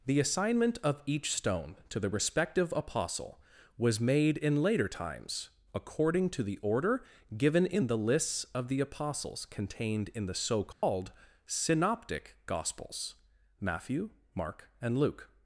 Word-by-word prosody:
The 135 Hz, +2 st, +4 dB
assignment 215 Hz, -, +3 dB
of 145 Hz, -1 st, 0 dB
each 145 Hz, +1 st, 0 dB
stone -, -, -1 dB
to -, -, -3 dB
the 100 Hz, -2 st, 0 dB
respective 160 Hz, -, +2 dB
apostle 150 Hz, -, -3 dB, 0.4 s
was 115 Hz, -1 st, +3 dB
made 150 Hz, +6 st, +5 dB
in 150 Hz, -1 st, +3 dB
later 220 Hz, +4 st, +3 dB
times -, -, -6 dB, 0.2 s
according 170 Hz, +4 st, +1 dB
to 180 Hz, -, -3 dB
the 100 Hz, -2 st, -4 dB
order 135 Hz, -, +2 dB, 0.4 s
given 150 Hz, +8 st, +6 dB
in 185 Hz, -6 st, +2 dB
the 120 Hz, -1 st, +1 dB
lists 120 Hz, +9 st, +2 dB
of 125 Hz, 0 st, -2 dB
the 135 Hz, +2 st, +1 dB
apostles 145 Hz, 0 st, -4 dB
contained 105 Hz, +1 st, -3 dB
in 110 Hz, -4 st, -5 dB
the 90 Hz, -, -5 dB
so -, -, +1 dB
called 95 Hz, 0 st, -2 dB, 0.3 s
Synoptic 185 Hz, +9 st, +1 dB
Gospels, -, -, -4 dB, 0.5 s
Matthew, -, -, -2 dB, 0.3 s
Mark, -, -, -6 dB
and 120 Hz, +1 st, 0 dB
Luke. 145 Hz, -1 st, 0 dB
145 Hz, 140 wpm, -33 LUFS, 115-165 Hz, 0.5 s, given